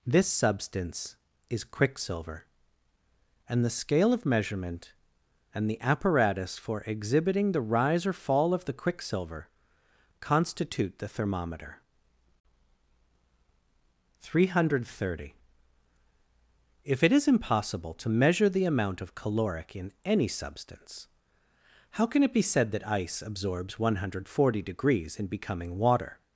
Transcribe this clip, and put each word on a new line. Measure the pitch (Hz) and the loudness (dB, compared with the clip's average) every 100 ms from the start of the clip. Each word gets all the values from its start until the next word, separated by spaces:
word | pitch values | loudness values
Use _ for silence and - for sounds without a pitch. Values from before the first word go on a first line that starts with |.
This | - 160 190 | 4 2 4
substance | - 113 101 - 98 87 - - - _ _ _ | 2 2 0 -6 -6 -6 -8 -12 -16 _ _ _
is | 117 | -8
quicksilver; | - - 131 - - 85 82 80 _ _ _ _ _ _ _ _ _ _ - | -8 0 0 2 -6 -6 -8 -14 _ _ _ _ _ _ _ _ _ _ -2
and | 120 | 0
the | 120 | 2
scale | - - 147 214 | 0 2 4 4
of | 247 | 2
measurement, | 156 117 101 98 90 87 - _ _ _ _ _ _ | 2 2 0 -4 -6 -8 -14 _ _ _ _ _ _
and | 107 107 | -2 -2
the | 110 | 0
apparatus | 120 147 196 147 107 95 92 - | 0 2 4 4 4 2 -6 -8
for | - 107 110 | -6 -6 -4
exhibiting | 107 104 143 170 190 202 | -6 2 2 2 0 0
the | 165 | 0
rise | 110 113 139 175 185 | 2 2 2 0 -2
or | |
fall | 175 - 139 165 | -6 0 2 2
of | 180 | 0
the | - | -4
quicksilver, | 127 175 170 - 98 85 78 - _ _ _ _ _ _ _ | -4 -4 -4 -6 -6 -6 -10 -14 _ _ _ _ _ _ _
constitute | - 147 165 - 160 - 98 - | 0 0 0 -4 -6 -2 -4 -4
the | 101 | -10
thermometer. | - 104 92 85 80 69 - _ _ _ _ _ _ _ _ _ _ _ _ _ _ _ _ _ _ _ _ _ _ _ _ | -4 -2 -2 -4 -8 -14 -18 _ _ _ _ _ _ _ _ _ _ _ _ _ _ _ _ _ _ _ _ _ _ _ _
Three | - 160 185 | -2 2 4
hundred | 180 165 139 117 | 4 2 0 -2
thirty. | - 95 82 71 _ _ _ _ _ _ _ _ _ _ _ _ _ _ _ | -4 -4 -4 -10 _ _ _ _ _ _ _ _ _ _ _ _ _ _ _
If | 147 127 | -4 2
it | 165 | 4
is | 277 285 | 4 4
impossible | 240 - 110 - 92 82 | 2 4 0 0 -6 -8
to | - 113 | -6 -2
measure | 110 143 180 208 | 4 4 4 2
the | 185 | 2
amount | 180 135 101 92 | 0 0 0 -4
of | 92 | -10
caloric | - 107 107 110 82 - | -8 -4 0 0 -4 -10
in | 98 92 _ | -12 -12 _
any | 185 208 120 | -2 0 0
substance, | - 73 76 - - - - - _ _ _ _ _ _ _ _ | -4 -10 -12 -18 -20 -18 -18 -18 _ _ _ _ _ _ _ _
how | - 233 | 0 2
can | 285 | 4
it | 269 | 4
be | 240 | 4
said | - 143 113 | 4 2 2
that | 101 104 | -2 -2
ice | 104 87 - | -2 -2 -6
absorbs | 107 98 98 90 92 - | -8 -4 -2 -2 -6 -2
one | 113 101 | 0 0
hundred | 98 92 98 | -2 -6 -6
forty | - 135 107 | 2 2 2
degrees | 92 90 139 113 78 - | -6 -2 2 2 -2 -8
in | 98 | -6
becoming | 101 - 90 85 90 | -6 -6 -6 -6 0
water? | 117 123 78 - _ | 2 2 -2 -14 _